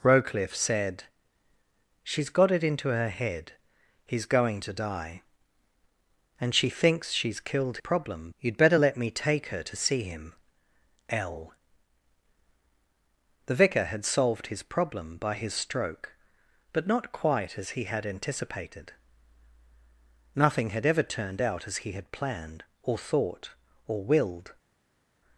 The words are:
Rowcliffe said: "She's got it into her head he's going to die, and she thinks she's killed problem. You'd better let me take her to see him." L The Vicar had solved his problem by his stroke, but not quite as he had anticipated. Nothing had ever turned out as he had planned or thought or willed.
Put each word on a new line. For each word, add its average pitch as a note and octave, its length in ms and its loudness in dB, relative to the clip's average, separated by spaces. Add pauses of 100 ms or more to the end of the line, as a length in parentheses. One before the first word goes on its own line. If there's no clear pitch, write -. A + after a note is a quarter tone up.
Rowcliffe B2+ 520 4
said: G2+ 480 -2 (1000)
"She's - 260 -4
got F#3+ 220 6
it E3+ 120 2
into D3+ 260 0
her A#2 200 2
head F#2+ 440 -6 (540)
he's A2+ 180 -2
going A#2+ 360 2
to G#2+ 120 -10
die, F#2 480 -6 (1160)
and A#2+ 160 -2
she - 140 4
thinks E3 420 2
she's - 280 -2
killed C3 380 -4
problem. F#2+ 640 -4
You'd A#2 160 -2
better E3 220 8
let D3 200 6
me A#2 140 -2
take - 360 0
her F2 160 -6
to - 140 -10
see B2+ 260 0
him." D#2+ 320 -10 (760)
L E2+ 460 -4 (1900)
The B2+ 80 0
Vicar C#3+ 300 6
had G#2+ 200 -6
solved B2 440 2
his C3+ 140 -8
problem F#2 540 -4
by G#2+ 200 -2
his G#2+ 180 -6
stroke, - 600 -6 (580)
but D#3+ 140 0
not A#3 260 -2
quite B2 440 0
as G2 140 -8
he A#2+ 140 -4
had G#2+ 200 -4
anticipated. - 880 -6 (1400)
Nothing C#3 360 2
had A2 140 -2
ever D#3+ 180 4
turned G2 380 -4
out G2+ 260 -2
as G2+ 120 -8
he G2+ 140 -8
had F#2+ 180 -10
planned D#2+ 520 -6 (200)
or A#2 160 -2
thought - 560 -2 (320)
or G#2 180 -4
willed. G2+ 480 0 (840)